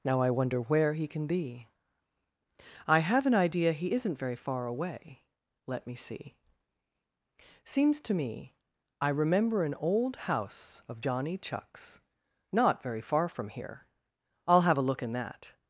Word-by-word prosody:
Now, 130 -1 +2
I 125 - +4
wonder 125 0 +1
where 150 +5 +3
he 155 0 -3
can 150 0 -5
be. 130 -9 -4 1.2
I 155 +1 +7
have 240 +12 +3
an 265 - +5
idea 175 -4 +3
he 175 +3 -3
isn't 220 - -1
very 125 -2 -4
far 125 0 -5
away. 150 +2 -7 0.4
Let - - -6
me 125 +1 -9
see. 120 - -12 1.3
Seems 295 +1 +2
to 220 - -2
me 140 - -5 0.4
I 145 - +2
remember 185 +8 +2
an 145 -3 -1
old 225 - 0
house - - -5
of 115 - -12
Johnny 135 +7 -2
Chuck's - - -9 0.5
not - - +4
very 115 -3 -5
far 155 +7 +1
from 105 -10 -8
here. - - -12 0.6
I'll 175 0 +9
have 165 -4 +4
a - - +3
look 130 0 -1
in 120 -2 -4
that." 125 0 -8
155 Hz, 155 wpm, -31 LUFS, 125-180 Hz, 1.3 s, I'll